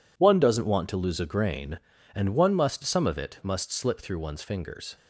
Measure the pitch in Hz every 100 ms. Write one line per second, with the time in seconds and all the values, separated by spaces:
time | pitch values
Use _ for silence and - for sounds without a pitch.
0 | _ _ 190 196 131 113 107 98 87 95
1 | 92 82 82 101 107 69 71 - _ _
2 | _ - 98 117 185 190 139 - 139 185
3 | 123 73 67 - 98 101 - - 123 -
4 | - 87 80 76 - 98 82 - - -